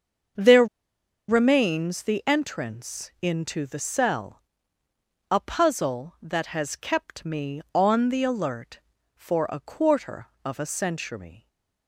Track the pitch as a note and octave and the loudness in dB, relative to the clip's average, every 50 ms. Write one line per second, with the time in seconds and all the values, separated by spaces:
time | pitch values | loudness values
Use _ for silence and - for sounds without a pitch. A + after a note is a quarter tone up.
0 | _ _ _ _ _ _ _ - G3 B3 B3 B3 A#3+ G#3+ _ _ _ _ _ _ | _ _ _ _ _ _ _ 4 8 10 10 10 8 4 _ _ _ _ _ _
1 | _ _ _ _ _ - A3 A#3 A#3 B3+ C#4+ C#4 A#3+ F3+ D#3+ D#3+ E3 E3+ F3 - | _ _ _ _ _ 0 2 4 4 4 4 4 4 2 0 -2 -2 -4 -6 -4
2 | - - G#3+ - _ C4 D4 D4+ C#4+ - - - C3+ A2+ A2 A#2+ - - - - | -4 -4 -4 -2 _ 0 0 0 0 -4 -6 -8 -8 -8 -8 -12 -14 -14 -14 -14
3 | - - _ _ - F3 E3 E3 D#3+ - - E3 D3 C3+ - D3 - - - - | -14 -16 _ _ -4 -2 -2 -2 -4 -6 -6 -6 -6 -6 -8 -10 -8 -4 -2 0
4 | B3+ A3 E3 A#2 G2 G2+ - _ _ _ _ _ _ _ _ _ _ _ _ _ | 0 0 0 -2 -6 -10 -18 _ _ _ _ _ _ _ _ _ _ _ _ _
5 | _ _ _ _ _ _ F#3 G3+ _ - - - E4+ D#4+ C4 - E3+ C3+ B2 A#2+ | _ _ _ _ _ _ -2 -2 _ -4 0 2 2 2 4 0 -2 -2 -4 -6
6 | C3+ E3 _ _ - D#3+ F3 E3 D#3+ - - E3 D3+ - - _ - - D#4+ D#4+ | -10 -14 _ _ -10 -6 -4 -4 -4 -4 -4 -4 -4 -4 -8 _ -4 -4 -4 -4
7 | _ - _ - - E3 D#3 D3+ C#3+ C#3 C#3 D3 - _ _ F3 F#3+ G#3 A3 A#3 | _ -8 _ -12 -10 -8 -6 -6 -6 -8 -8 -10 -14 _ _ 2 4 4 4 4
8 | A#3+ B3 B3 C4 C4 B3+ B3 G#3+ E3+ C#3 B2 A#2 - _ - _ _ _ _ _ | 2 0 0 0 0 -2 -2 -2 -2 -4 -4 -8 -12 _ -20 _ _ _ _ _
9 | _ _ _ _ - - F3 E3 D#3 - - C#3+ _ - - - D#4 D#4 D4+ C4 | _ _ _ _ -4 -2 0 0 0 -2 -6 -10 _ -16 -6 0 2 2 2 2
10 | - - A2 G2+ - _ _ _ _ C3+ C3 - D3+ - - - G3+ F3+ E3 D3+ | -2 -10 -14 -14 -16 _ _ _ _ -8 -6 -6 -8 -8 -4 -4 -4 -4 -4 -6
11 | - - A#2+ G2+ F2+ E2 E2+ A2 _ _ _ _ _ _ _ _ _ | -8 -10 -10 -12 -12 -16 -18 -20 _ _ _ _ _ _ _ _ _